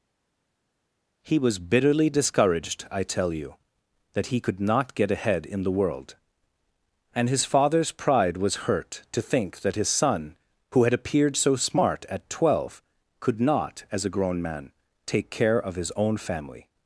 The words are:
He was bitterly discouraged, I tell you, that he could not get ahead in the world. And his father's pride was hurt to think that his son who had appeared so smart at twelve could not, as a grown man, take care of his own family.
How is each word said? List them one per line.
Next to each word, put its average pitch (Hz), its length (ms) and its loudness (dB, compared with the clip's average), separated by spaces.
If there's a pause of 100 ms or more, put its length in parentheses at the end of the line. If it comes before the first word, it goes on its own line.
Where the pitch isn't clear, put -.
(1200)
He 156 140 0
was 117 220 2
bitterly 143 500 4
discouraged, 107 800 0
I 95 140 -4
tell 92 280 -2
you, 73 240 -8 (580)
that 101 140 -2
he 123 120 -2
could 98 200 -4
not 113 360 0
get 101 160 0
ahead 90 340 0
in 98 160 -6
the 92 100 0
world. 82 440 -2 (960)
And 120 160 0
his 131 160 0
father's 147 460 2
pride 95 460 0
was 98 260 -2
hurt - 480 -4
to 117 100 -2
think 107 380 -4
that 98 160 -2
his 104 140 -2
son 90 480 -2 (340)
who 123 120 6
had 120 100 4
appeared 147 420 2
so 139 180 2
smart 123 540 0
at - 220 -8
twelve 92 520 0 (380)
could 113 220 -2
not, 123 500 0
as 101 140 -4
a 98 40 0
grown 90 320 -2
man, 78 300 -8 (340)
take - 240 -4
care 113 300 2
of 92 160 -6
his 87 160 -6
own 107 240 0
family. 73 500 -8 (200)